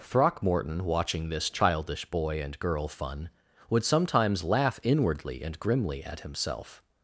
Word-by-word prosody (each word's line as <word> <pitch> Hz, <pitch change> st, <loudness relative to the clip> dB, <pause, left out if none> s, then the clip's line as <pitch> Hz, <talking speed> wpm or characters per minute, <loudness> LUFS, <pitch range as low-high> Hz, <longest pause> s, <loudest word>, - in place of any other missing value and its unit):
Throckmorton, 90 Hz, -2 st, +2 dB
watching 85 Hz, -1 st, -1 dB
this 80 Hz, -1 st, -1 dB
childish 80 Hz, 0 st, +1 dB
boy 80 Hz, -2 st, -2 dB
and 70 Hz, +2 st, -8 dB
girl 75 Hz, -4 st, -1 dB
fun, 75 Hz, +2 st, -8 dB, 0.4 s
would 115 Hz, 0 st, +3 dB
sometimes 115 Hz, -, +3 dB
laugh 130 Hz, +8 st, +2 dB
inwardly 120 Hz, -, +1 dB
and 80 Hz, +1 st, -7 dB
grimly 105 Hz, -, 0 dB
at -, -, -10 dB
himself. 70 Hz, -2 st, -5 dB
85 Hz, 135 wpm, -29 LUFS, 75-110 Hz, 0.4 s, would